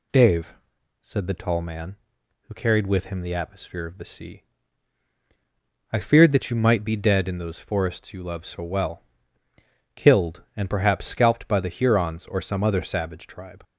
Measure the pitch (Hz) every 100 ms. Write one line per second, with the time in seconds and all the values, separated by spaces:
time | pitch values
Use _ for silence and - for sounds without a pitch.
0 | _ 135 117 85 82 - _ _ _ _
1 | _ 104 92 92 - 85 85 82 85 101
2 | _ _ _ _ _ 107 120 110 95 95
3 | - 95 90 87 82 - - 87 85 92
4 | - - 87 92 _ _ _ _ _ _
5 | _ _ _ _ _ _ _ _ _ 107
6 | - 147 160 135 - 117 113 113 104 107
7 | 101 98 90 87 85 82 - 101 92 -
8 | - 92 87 85 - - 85 98 85 82
9 | _ _ _ _ _ _ _ _ _ -
10 | 147 113 85 - _ - 101 98 104 95
11 | - - 120 117 - 101 90 - 127 104
12 | 85 80 - 95 - 95 107 98 - 90
13 | 82 85 - - 92 92 -